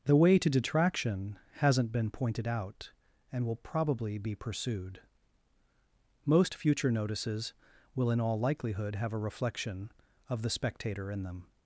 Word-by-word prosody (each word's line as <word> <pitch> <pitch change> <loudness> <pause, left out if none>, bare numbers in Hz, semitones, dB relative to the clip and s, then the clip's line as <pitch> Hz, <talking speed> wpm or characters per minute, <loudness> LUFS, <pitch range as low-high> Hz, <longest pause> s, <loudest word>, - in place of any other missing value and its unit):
The 145 - +7
way 175 +5 +9
to 170 - +3
detraction 120 - +1 0.2
hasn't 130 -6 +4
been 115 -2 0
pointed 115 -1 -3
out, 110 -4 -5 0.4
and 125 -1 -2
will 115 -1 -2
probably 120 -6 -2
be 105 +1 -5
pursued. 100 -3 -5 1.3
Most 165 +5 +5
future 145 -3 +2
notices 110 0 -2 0.4
will 125 -2 +2
in 120 0 +2
all 115 -1 0
likelihood 110 -5 -2
have 110 +2 -3
a - - -2
reflection 110 -1 -4 0.4
of 125 -3 -3
the 120 - -1
Spectator 105 -5 -3
in 100 -1 -5
them. 90 -1 -10
115 Hz, 145 wpm, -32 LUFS, 105-130 Hz, 1.3 s, way